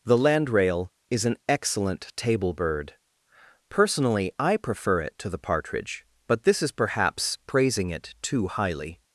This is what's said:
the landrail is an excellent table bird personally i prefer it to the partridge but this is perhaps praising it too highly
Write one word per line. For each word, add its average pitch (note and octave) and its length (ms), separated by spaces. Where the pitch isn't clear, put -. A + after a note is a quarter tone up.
the A#2 140
landrail A#2 720
is A#2 140
an A#2 120
excellent G2+ 680
table G2 380
bird D#2 420
personally A#2+ 680
i F3 180
prefer G2 440
it - 200
to G2+ 100
the E2+ 80
partridge - 680
but A#2 160
this G3 180
is D3+ 80
perhaps - 760
praising A#2 460
it - 280
too A2 280
highly E2+ 520